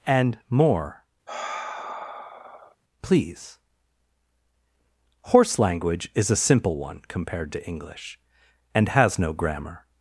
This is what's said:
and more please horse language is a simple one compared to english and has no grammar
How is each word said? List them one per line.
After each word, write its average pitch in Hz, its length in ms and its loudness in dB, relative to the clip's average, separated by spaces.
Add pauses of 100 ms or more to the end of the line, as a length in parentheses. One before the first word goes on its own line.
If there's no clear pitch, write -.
and 127 320 2 (100)
more 120 540 2 (2000)
please - 560 0 (1600)
horse - 360 4
language 85 560 0
is 107 160 0
a 101 60 4
simple 104 400 2
one 71 320 -10
compared 82 440 -6
to - 140 -10
english - 520 -12 (540)
and 107 160 4
has 123 300 4
no 80 140 0
grammar 78 540 -6 (140)